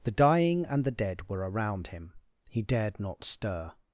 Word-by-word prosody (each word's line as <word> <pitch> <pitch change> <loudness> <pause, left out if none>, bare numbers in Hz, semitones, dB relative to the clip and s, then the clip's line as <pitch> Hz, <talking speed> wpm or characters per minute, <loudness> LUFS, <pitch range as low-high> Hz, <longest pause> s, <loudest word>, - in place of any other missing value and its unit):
The 120 - -1
dying 170 +7 +6
and 140 -2 +1
the 135 - +1
dead 95 -6 -4
were 100 -1 -4
around 95 -1 -3
him. 85 -1 -14 0.3
He 115 - -2
dared 105 -3 -1
not 95 -3 -6
stir. 85 -6 -2
105 Hz, 185 wpm, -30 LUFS, 95-135 Hz, 0.3 s, dying